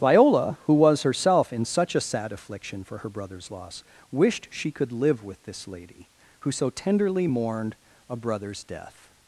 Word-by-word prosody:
Viola, 250 - +6
who 155 - +3
was 155 0 +6
herself 140 +3 +3
in 115 -1 -3
such 170 +10 -1
a 155 - +1
sad 110 0 -5
affliction 100 -1 -12
for 100 - -13
her 110 +1 -10
brother's 95 -3 -13
loss, - - -13 0.3
wished - - +1
she 155 - -6
could 140 -3 -4
live 125 -1 0
with 95 -1 -15
this - - -13
lady 90 -2 -17 0.3
who 140 - -3
so 135 -1 -2
tenderly 195 -1 0
mourned 115 -6 -3 0.3
a 125 - -7
brother's 105 -4 -7
death. - - -16
120 Hz, 175 wpm, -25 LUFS, 105-155 Hz, 0.3 s, Viola